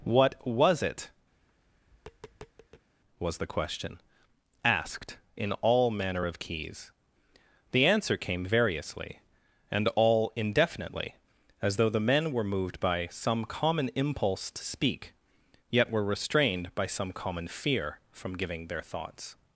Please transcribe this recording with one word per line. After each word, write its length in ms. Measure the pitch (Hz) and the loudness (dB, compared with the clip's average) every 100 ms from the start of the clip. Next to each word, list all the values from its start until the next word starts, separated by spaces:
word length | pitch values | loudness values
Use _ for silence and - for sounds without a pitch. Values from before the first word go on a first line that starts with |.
"What 320 | - 120 131 - - | 4 6 6 2 -4
was 340 | 117 165 165 | 4 4 4
it?" 300 | 90 - - _ _ _ _ _ _ _ _ _ - _ - _ - _ _ - _ _ _ _ | -2 -4 -14 _ _ _ _ _ _ _ _ _ -20 _ -20 _ -20 _ _ -20 _ _ _ _
was 160 | 87 80 | -4 -2
the 160 | - | -4
question, 480 | - 80 - 87 - _ _ _ _ _ _ | -2 -4 -6 -10 -12 _ _ _ _ _ _
asked 540 | 120 95 - - - - _ - | 0 0 -2 -12 -14 -16 _ -6
in 160 | 101 | -4
all 400 | - 113 123 123 | 0 4 4 4
manner 340 | 104 95 90 | 0 -2 0
of 140 | 87 82 | -2 -4
keys. 540 | - 80 80 82 - _ _ _ _ _ _ _ _ | -8 -8 -8 -12 -18 _ _ _ _ _ _ _ _
The 120 | 127 | 4
answer 320 | 143 214 - 101 | 6 4 2 -2
came 300 | - 90 90 | 0 -4 2
variously 760 | 113 117 78 - - - - _ _ _ _ _ | 4 4 0 -6 -10 -12 -14 _ _ _ _ _
and 160 | 104 104 - | 0 2 4
all 360 | 113 113 110 - | 6 6 2 -2
indefinitely 800 | 107 104 165 - 85 82 80 - _ _ _ _ | 2 4 2 0 -8 -6 -8 -12 _ _ _ _
as 140 | 101 101 | 0 2
though 120 | 113 | 2
the 180 | 107 107 | 4 2
men 240 | 143 160 | 2 2
were 140 | 123 | -2
moved 340 | 104 98 92 - | 0 -2 -2 -2
by 280 | 90 87 87 | 0 0 -4
some 400 | - 127 113 113 | -4 -2 -2 -4
common 420 | - 156 165 131 | 0 0 0 -2
impulse 560 | 131 143 139 104 95 - | 0 -2 0 -2 -2 -8
to 120 | - | -12
speak 520 | - - 135 85 - _ _ _ _ _ _ | -12 -2 -2 -2 -12 _ _ _ _ _ _
yet 200 | 120 113 | 2 2
were 140 | 110 | 0
restrained 680 | 101 98 - 151 135 92 87 | 0 -2 0 2 2 0 -4
by 120 | - 95 | -4 -4
some 240 | - 95 | -4 -6
common 380 | - 98 87 85 | -6 -6 -4 -6
fear 520 | - 147 123 76 - _ | -6 -2 -2 -4 -10 _
from 260 | - 95 90 | -12 -10 -6
giving 300 | 90 82 82 | -6 -6 -6
their 160 | 82 | -8
thoughts. 540 | - 85 80 - - - _ | -8 -10 -10 -14 -18 -18 _